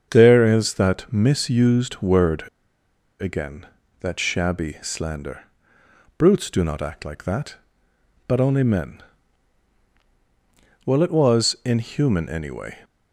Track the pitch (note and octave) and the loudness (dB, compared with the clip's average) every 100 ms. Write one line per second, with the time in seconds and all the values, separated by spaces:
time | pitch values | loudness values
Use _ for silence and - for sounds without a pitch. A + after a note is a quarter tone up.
0 | _ A#2 A#2 B2 A2+ A2 G#2 - F#2+ F#2 | _ 6 8 8 4 2 0 0 0 0
1 | - G#2 A#2 C#3+ - A#2+ B2 B2 B2+ - | -4 0 0 0 -2 2 2 2 -2 -6
2 | F#2+ F#2 F2 D#2 - _ _ _ _ _ | 2 2 2 -2 -8 _ _ _ _ _
3 | _ _ F#2+ E2+ C#2+ D2+ - _ _ _ | _ _ -8 -8 -10 -14 -20 _ _ _
4 | F2+ E2+ - - F2+ F2 D#2 - - - | -10 -6 -4 -2 -2 -2 -6 -8 -12 -8
5 | D#2+ D2+ C#2+ - _ _ _ _ _ _ | -8 -8 -12 -16 _ _ _ _ _ _
6 | _ _ E3+ G#3 - - E2 D2 D2+ - | _ _ 4 4 -2 -2 -2 -4 -8 -10
7 | D2+ D2+ - G#2 - - _ _ _ _ | -14 -10 -6 -6 -8 -18 _ _ _ _
8 | _ _ - B2 C3+ C#3 B2 G2 C2 - | _ _ -4 0 0 2 2 0 -4 -16
9 | - _ _ _ _ _ _ _ _ _ | -20 _ _ _ _ _ _ _ _ _
10 | _ _ _ _ _ _ _ _ - C3+ | _ _ _ _ _ _ _ _ -2 0
11 | F3 D#3+ C3+ A#2 A2 - B2 A#2 A2+ - | 0 2 2 2 0 -4 -4 -4 -4 -2
12 | C#3+ F#2 D#2 D#2+ D2 A#1+ G#1+ - - _ | 0 -2 -4 -8 -8 -12 -14 -16 -20 _
13 | _ | _